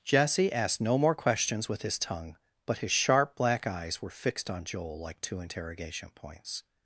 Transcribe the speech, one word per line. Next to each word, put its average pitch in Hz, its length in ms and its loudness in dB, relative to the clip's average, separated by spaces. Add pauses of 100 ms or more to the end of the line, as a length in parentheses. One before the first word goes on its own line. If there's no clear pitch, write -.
Jesse 147 480 4
asked 113 300 0
no 113 160 4
more 151 160 6
questions 113 560 0
with 104 140 -4
his - 160 -4
tongue; 82 380 -6 (280)
but 117 140 0
his - 120 -4
sharp, 135 440 4
black 120 320 0
eyes 87 340 -4
were 95 80 -8
fixed - 400 -4
on 87 160 -6
Joel 85 320 -6
like 82 240 -8
two - 180 -6
interrogation 85 760 -8
points. - 480 -12 (220)